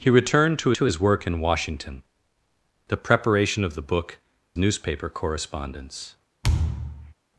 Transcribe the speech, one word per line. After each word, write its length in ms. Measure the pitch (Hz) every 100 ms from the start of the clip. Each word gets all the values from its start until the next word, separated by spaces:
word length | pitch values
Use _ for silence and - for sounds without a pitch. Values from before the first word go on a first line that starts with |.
He 80 | 131
returned 480 | 123 120 151 156 151
to 120 | 131
to 120 | 117
his 160 | 131 80
work 260 | 101 101 -
in 140 | 82
Washington 600 | 80 82 - 78 - 67 _ _ _ _ _ _ _ _ -
the 80 |
preparation 720 | 107 - 117 117 101 101 -
of 100 | 95
the 60 | 78
book 380 | 73 87 - - _ _ _ 85
newspaper 520 | 98 - - 73 82
correspondence. 1080 | - 82 78 - 80 69 69 67 - - _ _ _ - - - - - - - _ _